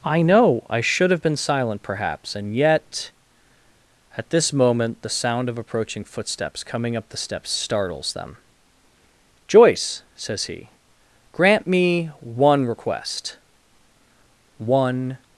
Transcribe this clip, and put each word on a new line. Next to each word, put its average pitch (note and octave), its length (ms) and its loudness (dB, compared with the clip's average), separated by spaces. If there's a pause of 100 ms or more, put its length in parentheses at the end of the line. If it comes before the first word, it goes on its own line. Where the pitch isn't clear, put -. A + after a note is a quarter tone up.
"I D#3+ 180 2
know. E3+ 460 6
I A#2 140 -2
should F3+ 300 0
have E3+ 100 0
been D#3 140 0
silent, B2+ 480 -2
perhaps, F#2+ 520 -6
and G#2 160 -8
yet" D3 600 0 (1040)
At - 140 -10
this E3 200 0
moment A#2 520 0
the A2 60 -8
sound B2 380 -4
of A#2 120 -6
approaching A2 460 -6
footsteps - 580 -10
coming A#2 340 -4
up A2 120 -8
the - 80 -12
steps - 340 -8
startles F#2 640 -4
them. - 260 -12 (1120)
"Joyce!" - 540 6 (120)
says - 300 -8
he, F2 240 -14 (640)
"grant G3 340 2
me F3 440 0 (100)
one C3+ 440 2
request." - 720 -6 (1200)
"One B2+ 600 0 (200)